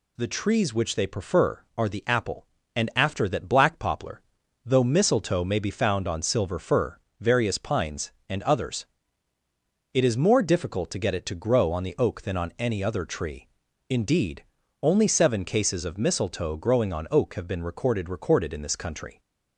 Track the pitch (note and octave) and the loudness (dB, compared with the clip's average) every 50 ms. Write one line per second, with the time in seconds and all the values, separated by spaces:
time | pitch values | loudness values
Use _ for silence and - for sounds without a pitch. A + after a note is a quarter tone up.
0 | _ _ _ - A#2+ G#2+ - - - G3+ A3+ A3+ G3+ C3 A2 A2+ A2+ - - - | _ _ _ -6 -6 -4 -4 -2 0 2 2 2 2 2 0 -2 -2 0 0 -2
1 | G2 F#2+ - G2+ - - - F3+ C3 D2 A1 - _ _ _ - A2+ G#2 G2 G#2 | -2 -2 -2 -10 -6 2 4 4 4 4 0 -8 _ _ _ -2 -2 -2 -2 -6
2 | - - B2 A#2 - - - - _ _ _ _ _ _ _ A#2+ A2+ - - - | -2 0 0 0 0 -4 -10 -10 _ _ _ _ _ _ _ -2 -2 0 2 2
3 | C#3+ D3+ - - A#2 F2+ F#2+ F2 - F2+ B2 C3+ C3+ D#3 - _ - F#2+ D#2 - | 2 2 2 -2 -2 0 0 -4 -2 2 4 6 6 4 2 _ -4 -4 -4 -4
4 | - - - - _ _ _ _ _ _ _ _ _ A#2 C3 C3 B2 B2 C#3 F3+ | -8 -14 -14 -16 _ _ _ _ _ _ _ _ _ 2 4 4 4 4 4 2
5 | G3+ - D3+ A2 - - G2+ F2+ F2 F#2 G#2 G#2+ G2 G2+ - - A#2 G#2+ G2+ G2 | 4 4 2 0 0 0 -2 -2 0 0 0 0 -2 -4 -2 0 0 2 2 0
6 | F#2 F#2 E2 E2 E2 - - A#2+ G2+ E2 F2 E2 - - D3+ A2+ D#2 B1 - _ | -2 -4 -4 -4 -4 -2 -2 -2 -2 -2 -4 -8 -2 0 0 0 0 -2 -8 _
7 | _ _ _ _ G2+ A2+ B2 B2 A#2 G2 F2+ - - - D3 B2+ F2 D#2 D2 C#2+ | _ _ _ _ 0 2 2 4 2 0 -2 -4 -4 -2 -2 -2 -2 -4 -6 -10
8 | - - _ _ _ - F#2+ G2 F2+ C3+ D3+ A#2+ E2 A#1 - - - _ _ _ | -12 -12 _ _ _ -6 -6 -4 0 0 0 0 -2 -8 -8 -12 -12 _ _ _
9 | _ _ _ _ _ _ _ _ _ _ _ _ _ _ _ _ _ _ _ C3 | _ _ _ _ _ _ _ _ _ _ _ _ _ _ _ _ _ _ _ 2
10 | B2+ B2+ A2 A#2+ D3 F#3+ A#3+ C4+ G3 - E3+ E3+ - G#2+ - G2 E2 - - F#2+ | 2 2 2 2 4 4 4 4 4 4 2 0 0 -4 -4 -4 -4 -2 -4 -2
11 | G2 G2+ F2+ F2+ - - F#2+ F2 - G#2+ B2 B2+ G2 D#2+ E2+ F2+ F#2 F#2 - - | -2 -2 -2 -2 -6 -6 -8 -6 0 2 4 4 4 4 0 -2 -4 -6 -2 0
12 | B2+ G#2+ - - - G#2 F#2+ F2+ F2 E2+ - - A#2+ A#2+ A2+ G2 F#2+ G#2+ A2 G2+ | 0 0 0 -4 -6 -4 -2 -2 -4 -4 -6 -4 -4 -2 -2 -2 -2 -2 -2 -4
13 | E2 - - - F#2 D#2 C#2 C2 _ _ _ _ _ _ _ _ _ _ C3 B2 | -6 -6 -6 -6 -6 -8 -8 -12 _ _ _ _ _ _ _ _ _ _ -2 -2
14 | G#2+ G2 D3 F3+ A#2 E2 C#2 - - _ _ _ _ _ _ _ - D3 F#3 G#3+ | 0 0 0 0 0 -2 -6 -10 -16 _ _ _ _ _ _ _ 2 2 4 4
15 | A3 F#3+ - - E3+ C#3+ A2+ G2+ F2+ - - A2 G2+ - - F2 E2 E2+ D#2+ G2 | 4 2 4 4 4 4 4 0 -4 -2 -2 0 0 0 -4 -4 -6 -6 -4 -2
16 | A#2 F3 F#3 - A2+ F2 - - F2+ D#2 D#2 E2 - A#2 B2+ B2 A2 G2 F2 D#2 | -2 -2 0 0 -2 -4 -2 -4 -4 -4 -4 -2 0 0 2 2 2 0 -2 -4
17 | D#2+ - D3 D3+ G#2 - - G#2+ F2 F2 G2 F2 E2+ E2+ - - - B2+ A#2 G2 | -4 2 2 2 2 0 -6 -10 -6 -6 -6 -4 -4 -6 -8 -2 -2 0 0 0
18 | F2 F2 F#2 - - - E3 B2+ E2+ D2 D#2 D2+ D2 D2 - - - F2+ D2+ - | -4 -6 -8 -8 0 2 2 2 2 -2 -6 -8 -6 -6 -6 -6 -6 -8 -8 -8
19 | - - - _ _ _ _ _ _ _ _ | -12 -14 -16 _ _ _ _ _ _ _ _